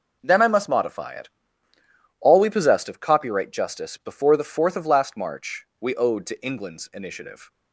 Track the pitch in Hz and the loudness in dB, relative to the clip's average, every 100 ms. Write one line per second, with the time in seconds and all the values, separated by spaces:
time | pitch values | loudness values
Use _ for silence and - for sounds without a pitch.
0 | _ _ 135 190 226 208 196 123 82 - | _ _ 2 4 4 2 0 -2 -2 -8
1 | - - - _ _ _ _ _ _ _ | -12 -14 -18 _ _ _ _ _ _ _
2 | _ _ 135 180 214 214 147 98 - - | _ _ 6 6 6 2 4 2 0 -12
3 | - 151 131 101 - - 92 - 80 - | 0 0 2 -4 -4 -6 -6 -6 -12 -12
4 | - - 143 151 143 - 170 185 160 139 | -18 -2 2 2 0 -2 -2 -2 0 0
5 | 139 - 87 69 - - _ _ 120 - | 0 -6 -8 -8 -12 -14 _ _ -6 0
6 | 120 107 90 - 131 131 95 80 - 101 | 0 0 -6 -10 -8 -8 -10 -14 -16 -14
7 | 92 - 80 - - _ _ | -14 -14 -16 -20 -20 _ _